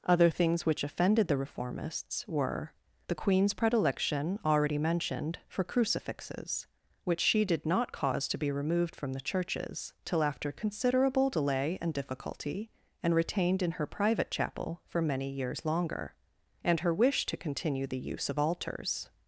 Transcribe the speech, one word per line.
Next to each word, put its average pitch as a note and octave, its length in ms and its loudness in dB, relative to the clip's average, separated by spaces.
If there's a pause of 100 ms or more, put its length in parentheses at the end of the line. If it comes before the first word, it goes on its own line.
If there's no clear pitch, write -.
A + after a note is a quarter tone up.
Other E3+ 280 6
things E3+ 340 2
which - 180 2
offended F#3+ 440 2
the C#3+ 100 2
reformists - 880 -6
were, D3 460 -2 (340)
the E3+ 80 -2
queen's G3 380 2
predilection, F3+ 880 0
already D3+ 340 2
mentioned, D#3 720 -2
for - 160 -2
crucifixes, - 1000 -4 (380)
which F3 160 0
she G#3+ 260 2
did E3+ 200 0
not F#3+ 260 0
cause C#3 380 -2
to - 80 -4
be C#3+ 140 0
removed E3 440 0
from C3 180 -4
the C3+ 80 -4
churches - 720 -4 (120)
till E3 180 2
after D3 280 -2
considerable B3+ 760 2
delay C#3+ 520 0
and E3 120 0
difficulty, - 760 -6 (320)
and E3 100 2
retained F3 500 2
in E3+ 100 0
her D3 140 -2
private G#3 440 0
chapel - 540 -4
for - 160 -2
many C#3 280 0
years C3+ 360 -6
longer, E3 500 -2 (480)
and E3+ 180 2
her E3+ 120 2
wish A#3 320 2
to - 120 -4
continue C#3 500 -2
the C3 120 -4
use - 300 -4
of C#3+ 100 -2
altars. - 680 -4 (200)